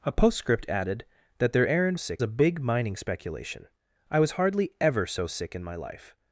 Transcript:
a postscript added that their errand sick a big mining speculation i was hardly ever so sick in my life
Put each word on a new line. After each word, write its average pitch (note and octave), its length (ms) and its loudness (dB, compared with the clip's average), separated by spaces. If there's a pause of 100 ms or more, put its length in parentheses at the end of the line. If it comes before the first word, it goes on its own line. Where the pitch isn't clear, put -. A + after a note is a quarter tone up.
a C#3+ 80 -2
postscript - 560 4
added G2 380 -2 (320)
that A#2+ 160 2
their B2 140 6
errand F3+ 320 0
sick - 280 -4
a A2+ 60 0
big D3 340 2
mining A#2 340 0
speculation - 680 -8 (440)
i D#3 100 2
was D#3 120 2
hardly G3 480 0
ever B2 260 2
so F2+ 200 -4
sick - 280 -8
in F2+ 80 -8
my F2 140 -8
life E2 400 -12 (160)